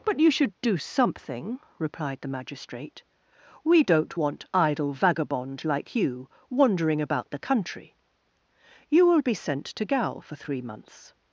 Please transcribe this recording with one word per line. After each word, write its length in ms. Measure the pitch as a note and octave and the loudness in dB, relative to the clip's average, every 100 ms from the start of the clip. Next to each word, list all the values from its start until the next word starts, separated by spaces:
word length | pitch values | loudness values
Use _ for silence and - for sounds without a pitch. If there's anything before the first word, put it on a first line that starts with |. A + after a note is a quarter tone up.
"But 140 | - C4+ | -2 4
you 120 | D#4 | 4
should 220 | - C4 _ | 4 -2 _
do 160 | A#3+ F3+ | 0 0
something," 800 | - - A3+ - - B2 E3+ B3+ _ _ | -2 0 0 0 -10 -8 -8 -10 _ _
replied 440 | D#3 - D3 C3+ | -6 -4 -6 -6
the 60 | C3+ | -8
magistrate; 760 | C3+ B2+ C#3+ - A#2+ D3 - _ _ _ _ _ - | -8 -10 -14 -14 -12 -14 -18 _ _ _ _ _ -8
"we 200 | D#4 E4+ | 2 4
don't 340 | B3+ D#3 - | 6 4 2
want 300 | - D3 C3+ - | -2 -2 -4 -4
idle 400 | F#3 D#3 D3 C#3+ | 0 2 0 -4
vagabond 720 | C3+ F#3+ D3+ - C3+ C3 C3+ | 0 0 0 -2 -4 -6 -6
like 300 | D#3+ C#3+ - | -2 -4 -2
you 340 | A#3+ D#3+ B2 C3+ _ _ | -2 -2 -2 -12 _ _
wandering 520 | B3+ C4 F#3 D#3+ D3+ | 2 2 4 0 0
about 300 | D3 C#3 - | 0 -2 -4
the 80 | C#3 | -10
country. 560 | - C4 F3 - - _ _ _ _ _ _ _ _ - _ | -2 -2 -2 -10 -18 _ _ _ _ _ _ _ _ -20 _
You 180 | D#4 F4 | 6 6
will 140 | E4+ | 6
be 120 | C4 | 2
sent 320 | G#3+ - C#3+ | -2 -2 -4
to 200 | - - | -6 -8
gaol 360 | G3 C4+ E3 B2 | -2 0 -2 -6
for 140 | - | -14
three 260 | D3 - C3+ | -14 -6 -6
months." 520 | B2 G#2+ - - - _ _ | -6 -12 -16 -20 -20 _ _